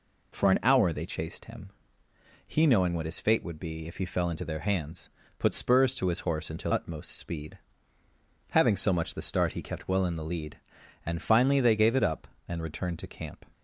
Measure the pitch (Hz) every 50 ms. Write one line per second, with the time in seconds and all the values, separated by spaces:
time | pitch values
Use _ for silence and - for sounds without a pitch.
0 | _ _ _ _ _ _ - - - 98 95 - - 120 135 131 101 87 78 78
1 | 82 - - - 85 82 - - - - - 82 87 95 - _ _ _ _ _
2 | _ _ _ _ _ _ - _ _ _ - 151 165 156 123 98 92 87 87 85
3 | 78 80 - - - - 113 - - 87 80 78 - 82 80 80 80 82 - -
4 | 92 - - 92 87 87 82 - 87 78 78 78 - 104 101 87 73 76 76 -
5 | - - _ _ _ _ _ _ - 104 - - - - 123 131 135 131 - -
6 | 95 90 85 - - 90 80 78 - - 85 80 - 85 113 - - - 82 76
7 | 76 - - - - - 87 76 73 76 - - _ _ _ _ _ _ _ _
8 | _ _ _ _ _ _ _ _ _ _ - 160 156 120 101 - - 101 90 87
9 | - - - 92 - - - 92 87 82 - 92 - - 87 80 - - 92 95
10 | 95 90 85 80 78 80 87 85 76 76 - - _ _ _ - - - - _
11 | _ - 85 82 - - 110 117 127 135 143 139 123 120 110 101 107 113 113 131
12 | 107 85 78 - - - - _ _ - 87 82 82 80 - - 92 90 87 85
13 | - - - - 82 76 71 _ - - - _